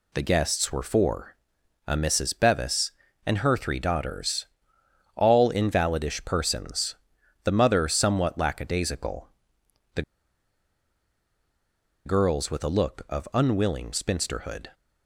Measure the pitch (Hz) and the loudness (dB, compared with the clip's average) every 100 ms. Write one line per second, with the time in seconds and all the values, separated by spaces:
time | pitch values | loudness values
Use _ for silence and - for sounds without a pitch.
0 | _ - 73 85 73 - - 69 - 113 | _ -6 2 2 2 -2 -2 -4 0 2
1 | 82 50 - _ _ _ _ _ - 76 | 2 0 -10 _ _ _ _ _ -4 0
2 | 78 - 69 - 117 101 62 - - _ | 0 0 -2 2 2 2 -2 -4 -4 _
3 | _ _ - 107 135 127 - 65 90 82 | _ _ -4 0 0 0 -2 -4 -2 -2
4 | 67 - - - - _ _ _ _ _ | -4 -6 -6 -6 -10 _ _ _ _ _
5 | _ - 107 120 120 - 107 95 85 80 | _ 2 6 6 6 2 2 2 2 0
6 | 76 - - 90 - 55 50 - - - | -2 -6 -4 -2 -2 -4 -6 -6 -6 -8
7 | _ _ _ _ - 101 123 98 78 - | _ _ _ _ 0 4 4 4 2 2
8 | 104 98 87 - 78 - 76 87 82 - | 2 2 0 0 -2 -2 -4 -2 -2 -4
9 | 53 50 - _ _ _ _ _ _ - | -8 -10 -14 _ _ _ _ _ _ -8
10 | 78 _ _ _ _ _ _ _ _ _ | -8 _ _ _ _ _ _ _ _ _
11 | _ _ _ _ _ _ _ _ _ _ | _ _ _ _ _ _ _ _ _ _
12 | - 98 95 73 - 78 76 95 78 - | -2 2 4 2 -2 -4 0 2 0 -4
13 | - 71 - 113 139 101 104 69 60 - | -8 -8 -2 0 2 2 0 -2 -6 -6
14 | - 90 - 62 - 55 - _ _ _ | -2 -2 -4 -6 -8 -12 -16 _ _ _